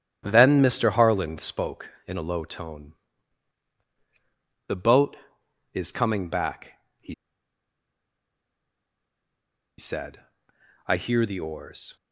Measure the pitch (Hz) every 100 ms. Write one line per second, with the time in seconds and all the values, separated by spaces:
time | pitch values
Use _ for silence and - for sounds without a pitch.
0 | _ _ - 113 131 143 135 - 113 110
1 | 113 101 80 80 - - 85 - - -
2 | - 92 80 87 80 - 82 76 76 -
3 | _ _ _ _ _ _ _ _ _ _
4 | _ _ _ _ _ _ - 95 110 131
5 | 143 - - _ _ _ _ 92 87 -
6 | 113 107 87 92 80 69 - _ _ _
7 | - - _ _ _ _ _ _ _ _
8 | _ _ _ _ _ _ _ _ _ _
9 | _ _ _ _ _ _ _ - - 76
10 | 71 - _ _ _ _ _ _ - 92
11 | - 120 113 95 80 76 76 - - -
12 | _